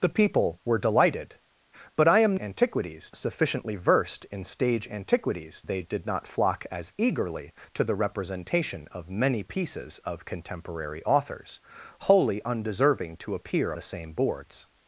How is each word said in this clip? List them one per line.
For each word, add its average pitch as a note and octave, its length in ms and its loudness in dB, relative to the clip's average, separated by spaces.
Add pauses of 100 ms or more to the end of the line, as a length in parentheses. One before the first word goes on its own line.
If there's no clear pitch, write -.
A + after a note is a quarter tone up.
The F3 80 2
people A#2 560 2
were A2+ 140 2
delighted: A2+ 560 2 (600)
but D#3 120 6
I F#3+ 140 8
am G#3 160 4
antiquities G2+ 760 0
sufficiently A#2 640 -2
versed F#2+ 480 2
in G2 180 -8
stage A#2+ 460 0
antiquities G2 720 -2
they F#2+ 220 -4
did F2+ 240 -4
not G2 220 -4
flock F#2+ 420 0
as F2 260 -8
eagerly F#2 560 -2 (200)
to - 100 -2
the G#2 140 0
representation F#2+ 960 -2
of E2+ 180 -10
many A2+ 320 0
pieces D#2+ 640 -6
of F2 200 -6
contemporary E2 760 -8
Authors, - 560 -2 (440)
wholly C3+ 420 4
undeserving A2 720 0
to - 180 -6
appear F#2+ 380 -2
the D2+ 100 -6
same E2 300 -8
boards. E2 540 -4 (220)